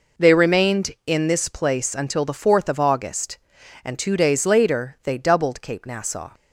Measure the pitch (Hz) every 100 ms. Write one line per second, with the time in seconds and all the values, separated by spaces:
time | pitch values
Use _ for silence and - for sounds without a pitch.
0 | _ _ 170 165 170 180 190 196 190 -
1 | - 156 156 165 - - 151 127 - -
2 | 139 160 147 143 214 208 170 143 143 131
3 | 92 - - - _ _ - - - 127
4 | - 190 156 139 185 220 214 127 127 -
5 | - 131 165 170 147 120 - 107 127 117
6 | - 101 80 _ _